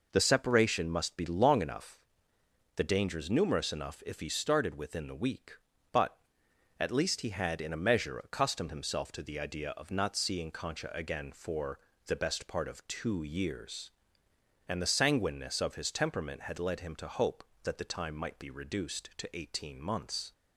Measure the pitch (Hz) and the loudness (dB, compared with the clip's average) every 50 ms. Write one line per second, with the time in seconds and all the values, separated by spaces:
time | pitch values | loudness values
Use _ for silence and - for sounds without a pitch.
0 | _ _ - 95 - - 139 131 - 127 123 113 113 107 - - 82 82 85 82 | _ _ 4 4 6 6 4 4 4 6 8 8 8 6 4 0 0 0 0 0
1 | - - _ - 87 78 85 90 117 143 147 113 82 69 58 53 - - - _ | -2 -2 _ -4 -4 -2 4 6 8 8 8 6 4 0 -4 -8 -10 -14 -20 _
2 | _ _ _ _ _ _ _ _ _ _ _ _ _ _ _ - 85 80 98 98 | _ _ _ _ _ _ _ _ _ _ _ _ _ _ _ -2 2 4 4 4
3 | 101 90 85 80 73 80 107 151 208 185 113 82 76 - 85 78 69 73 78 - | 4 2 0 -4 -2 2 4 4 4 4 4 2 2 0 -2 -4 -4 -6 -8 -10
4 | - 87 95 - 90 76 - - - - 151 151 127 - 71 71 73 - - 85 | -10 -10 -8 -6 -6 -4 -4 -2 2 4 4 4 4 0 -4 -4 -8 -4 -4 -6
5 | 76 67 67 73 107 135 104 - _ - - - _ _ _ _ _ _ - 127 | -4 -6 -4 -2 -2 -2 -2 -4 _ -20 -20 -20 _ _ _ _ _ _ 2 2
6 | 98 - - _ _ _ _ _ _ _ _ _ _ _ _ _ 82 87 113 135 | 2 2 -2 _ _ _ _ _ _ _ _ _ _ _ _ _ -2 2 4 2
7 | 170 190 - - - 117 92 92 95 85 82 80 78 80 82 80 87 113 120 107 | 4 2 0 -2 -2 -6 -2 0 0 0 0 -2 -2 -4 -2 2 4 6 6 4
8 | - 73 65 57 - - - - 139 135 - - 90 78 - 76 - - - 76 | 4 -2 -6 -8 -10 -8 0 2 2 2 2 -2 -4 -4 -4 -6 -4 -2 -2 -2
9 | 69 - - - 76 76 73 71 73 76 - 76 73 69 - - - - 95 98 | -2 -4 -8 -10 -8 -6 -4 -4 -4 -4 -4 -6 -4 -6 -6 -8 -8 -4 0 0
10 | 98 101 - - - - 95 87 80 80 - - - 82 80 - - - - 82 | 0 0 0 0 0 0 0 -2 -2 -4 -6 -6 -6 -4 -4 -6 -8 -6 -6 -6
11 | 82 76 82 76 71 69 - - - - 80 76 71 69 69 - _ _ _ _ | -4 -4 -4 -4 -4 -8 -12 -10 -6 -2 -2 0 0 -2 -4 -8 _ _ _ _
12 | _ - 85 - 85 78 - - - - - 87 78 - 67 - _ - - - | _ -2 0 0 0 -2 -2 -4 -6 -4 -2 -2 -2 -2 -6 -10 _ -8 -8 -2
13 | - 120 104 87 76 73 76 92 95 82 67 58 55 - - - - - _ _ | 0 0 0 0 -2 -2 -2 0 0 0 -2 -4 -10 -10 -10 -10 -12 -12 _ _
14 | _ _ _ _ _ _ _ _ _ _ _ _ _ - 92 90 87 - - - | _ _ _ _ _ _ _ _ _ _ _ _ _ -4 -2 0 2 2 4 4
15 | 135 143 147 123 98 82 71 69 67 65 - - - 80 - - 76 - - - | 6 6 4 4 2 0 -2 -4 -8 -6 -2 0 0 -2 -2 -4 -6 -4 0 0
16 | 151 160 - 95 80 71 69 67 - - 82 80 87 92 87 - 87 85 73 - | 0 0 0 -4 -4 -4 -8 -8 -8 -8 -4 -2 0 -2 -2 -2 -4 -10 -8 -8
17 | 80 78 - - 117 92 - - - _ _ _ - - - - - _ - - | -10 -8 0 2 2 2 2 -4 -20 _ _ _ -4 -4 -4 -4 -6 _ -4 -4
18 | 85 80 76 76 80 76 - _ - 69 65 69 71 69 101 101 87 - - - | -4 -4 -4 -4 -6 -6 -6 _ -14 -12 -10 -10 -6 -2 -2 -2 -2 -2 -6 -8
19 | - - - - - - - 87 87 - - - - 76 67 64 73 92 110 95 | -10 -10 -12 -10 -10 -8 -8 -8 -8 -6 -8 -8 -8 -8 -10 -6 -2 -2 -2 -2
20 | - - - - - - _ _ _ _ _ | -2 -4 -6 -6 -6 -8 _ _ _ _ _